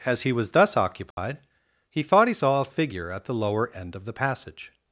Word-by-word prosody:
As 125 -2 +1
he 130 - +1
was 115 -6 -2
thus - - +6
occupied, 135 +3 -3 0.5
he 155 - -2
thought 195 +10 +6
he 240 - +1
saw 140 -8 +2
a 135 - -1
figure 135 - -4
at 95 +1 -9
the 130 - -6
lower 110 +1 -2
end 90 -1 -13
of 95 - -14
the 115 - -10
passage. 135 -1 -5
125 Hz, 220 wpm, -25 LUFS, 105-140 Hz, 0.5 s, thus